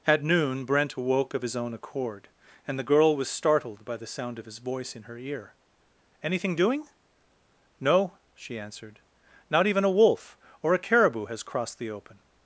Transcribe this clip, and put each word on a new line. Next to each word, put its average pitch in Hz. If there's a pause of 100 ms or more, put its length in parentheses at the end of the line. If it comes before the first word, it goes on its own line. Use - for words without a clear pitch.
At 151
noon, 143
Brent 139
awoke 131
of 123
his 120
own 120
accord, 113 (360)
and 135
the 131
girl 151
was 135
startled 131
by 117
the 110
sound 120
of 107
his 110
voice 127
in 110
her 117
ear: 127 (680)
"Anything 180
doing?" 240 (920)
"No," 180 (160)
she -
answered, 107 (480)
"Not 170
even 196
a 196
wolf, 190 (260)
or 160
a 180
caribou 170
has 110
crossed -
the 113
open." 101 (260)